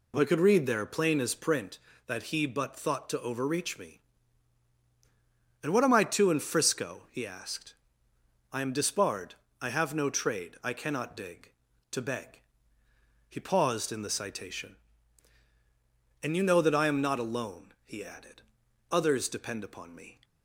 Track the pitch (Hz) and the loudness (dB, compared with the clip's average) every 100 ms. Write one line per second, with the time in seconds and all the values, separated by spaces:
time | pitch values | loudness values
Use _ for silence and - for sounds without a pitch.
0 | _ 131 143 165 190 202 127 110 104 - | _ 0 2 6 6 6 4 0 -2 0
1 | 160 156 120 - - 147 95 - _ - | 2 2 0 -2 0 0 -2 -16 _ -20
2 | - 117 - 160 143 120 131 - 160 131 | -8 -6 -4 -2 -2 -2 -4 -4 -2 -2
3 | - 139 123 117 135 170 175 - 85 78 | -4 -6 -4 -4 -2 -2 -6 -12 -16 -20
4 | _ _ _ _ _ _ _ _ _ _ | _ _ _ _ _ _ _ _ _ _
5 | _ _ _ _ _ _ 143 208 269 233 | _ _ _ _ _ _ 0 4 6 6
6 | 190 - 196 147 - 165 - - 92 95 | 4 4 4 4 2 2 2 0 -6 -10
7 | - 127 107 92 - - - _ _ _ | -12 -10 -10 -10 -12 -12 -12 _ _ _
8 | _ _ _ _ _ 131 135 135 139 - | _ _ _ _ _ -6 -2 0 0 2
9 | 185 101 87 - _ _ 127 131 156 151 | 2 0 -8 -18 _ _ -4 -2 0 0
10 | 143 - 147 107 85 - 123 123 151 139 | -2 0 -2 -2 -8 -8 -6 -4 -4 -4
11 | 113 - 92 85 - _ _ _ _ - | -6 -10 -12 -14 -20 _ _ _ _ -6
12 | 120 123 - - _ _ _ _ _ _ | -4 -6 -8 -20 _ _ _ _ _ _
13 | _ _ _ - - 190 143 113 - 110 | _ _ _ -12 0 2 2 0 -4 -6
14 | 101 - 101 - 95 - 98 - _ _ | -6 -6 -6 -10 -10 -10 -12 -18 _ _
15 | _ _ _ _ _ _ _ _ _ _ | _ _ _ _ _ _ _ _ _ _
16 | _ _ 147 170 190 175 160 147 151 143 | _ _ -4 0 4 6 6 4 4 2
17 | 139 135 113 120 113 90 95 _ _ 107 | 0 0 -2 -4 -4 -10 -20 _ _ -10
18 | 90 - - - _ _ _ _ _ 170 | -10 -14 -20 -20 _ _ _ _ _ 2
19 | 160 131 - 117 - 113 104 - 85 85 | 2 0 -2 -6 -8 -8 -10 -14 -18 -20
20 | - - _ _ | -20 -20 _ _